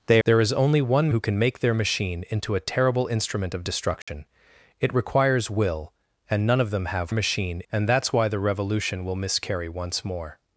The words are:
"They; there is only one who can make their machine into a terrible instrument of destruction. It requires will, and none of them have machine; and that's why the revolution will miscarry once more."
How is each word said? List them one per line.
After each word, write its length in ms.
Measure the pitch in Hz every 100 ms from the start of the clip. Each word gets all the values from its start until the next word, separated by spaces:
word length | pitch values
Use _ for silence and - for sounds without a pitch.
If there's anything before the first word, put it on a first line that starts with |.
| -
"They; 140 | 113
there 160 | 117 113
is 120 | 107
only 300 | 127 135 151
one 300 | 127 135 156
who 100 | 117
can 200 | 110 101
make 200 | 120 -
their 140 | 123
machine 520 | 113 104 - 95 85 92
into 260 | 110 -
a 60 | 95
terrible 460 | - - 131 123 92
instrument 480 | 113 - 101 92
of 80 | 90
destruction. 640 | 90 - - 80 - 73 - _ _ - _ _
It 140 | 131
requires 560 | 127 - 139 135 131 113
will, 440 | 104 101 80 78 _ _ _ _
and 160 | 104
none 160 | 107 127
of 100 | 113
them 160 | 101 87
have 280 | 90 87
machine; 520 | 110 98 - 92 87 -
and 160 | 107 104
that's 240 | 131 -
why 160 | 123 110
the 120 | 104
revolution 640 | 101 98 101 107 - 92
will 120 | 92 92
miscarry 520 | 95 - - 92 85
once 360 | 87 87 -
more." 360 | 101 90 78 - _